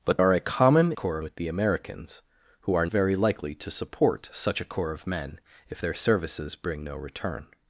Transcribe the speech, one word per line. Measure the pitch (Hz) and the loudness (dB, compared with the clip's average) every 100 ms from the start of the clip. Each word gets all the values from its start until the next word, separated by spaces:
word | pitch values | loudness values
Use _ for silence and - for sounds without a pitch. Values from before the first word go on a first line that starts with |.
But | - - | 0 4
are | 92 | 4
a | 90 | 4
common | - - 131 151 170 | 0 4 6 6 4
corps | 147 90 80 | 0 -4 -4
with | 78 - | -6 -6
the | 82 | -4
Americans, | 85 107 85 - - 80 - _ _ _ _ | 0 0 0 -4 -12 -12 -16 _ _ _ _
who | - | 0
are | 87 85 | 2 2
very | 104 95 | 2 2
likely | 95 110 - 76 | 4 2 0 -6
to | 76 - | -8 -6
support | - - - 139 - - | -4 -6 2 2 2 -6
such | - - 98 | -2 -2 -2
a | |
corps | - - 82 | -4 -4 -4
of | 78 - | -4 -4
men | 87 71 78 _ - _ | -4 -6 -12 _ -20 _
if | - | -6
their | 85 | -4
services | - - 104 78 - 73 | 0 2 2 0 -4 -6
bring | - 90 76 | -6 -6 -6
no | 76 71 | -8 -8
return. | 71 - 95 71 65 _ | -10 -6 -6 -6 -12 _